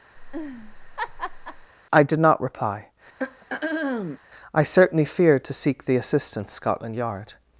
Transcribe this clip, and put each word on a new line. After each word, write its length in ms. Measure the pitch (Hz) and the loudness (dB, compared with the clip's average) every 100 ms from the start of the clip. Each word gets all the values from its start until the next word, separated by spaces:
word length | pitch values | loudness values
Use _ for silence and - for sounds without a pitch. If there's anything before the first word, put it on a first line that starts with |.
| _ - - 285 294 240 214 - - - 466 - 381 - - - - - _ | _ -16 -12 -10 -10 -12 -16 -16 -14 -10 -10 -8 -10 -10 -16 -18 -20 -20 _
I 120 | 156 | 4
did 160 | 147 156 | 4 4
not 240 | 160 - | 4 2
reply. 480 | 123 - 110 101 - _ - _ 262 - _ 262 311 320 285 240 180 131 _ - - | -2 -4 -6 -6 -14 _ -20 _ -14 -14 _ -8 -4 -4 -4 -4 -6 -10 _ -20 -4
I 100 | 156 | 2
certainly 420 | 147 - 185 160 147 | 4 6 6 4 0
feared 400 | - 170 135 | 4 6 6
to 100 | - | 2
seek 320 | 135 147 131 - | 2 2 0 0
the 100 | 127 | 0
assistance 580 | - 147 - 110 98 | 2 2 0 -4 -4
Scotland 420 | - 117 95 117 110 | -2 0 -2 -4 -6
Yard. 400 | 117 98 110 - _ | -6 -6 -12 -20 _